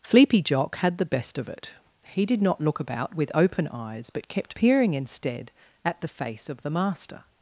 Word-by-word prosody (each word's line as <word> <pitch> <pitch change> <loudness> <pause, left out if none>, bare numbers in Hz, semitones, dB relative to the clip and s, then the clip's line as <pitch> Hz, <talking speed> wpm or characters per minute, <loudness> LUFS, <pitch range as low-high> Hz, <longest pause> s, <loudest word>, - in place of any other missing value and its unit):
Sleepy 240 -3 +8
Jock 140 -2 0
had 180 -1 +1
the 190 - +1
best 130 -6 -3
of - - -5
it. - - -12 0.3
He 195 - 0
did 235 0 +1
not 190 -2 +3
look 155 0 0
about 130 -5 -5
with 150 -3 -2
open 175 0 +3
eyes 115 -1 -10
but - - -8
kept 195 - -6
peering 240 - +5
instead 130 -1 -6 0.3
at 170 0 -2
the 165 - -5
face 115 -7 -8
of 140 -6 -9
the 145 - -5
master. 180 0 -3
155 Hz, 200 wpm, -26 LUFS, 130-190 Hz, 0.3 s, Sleepy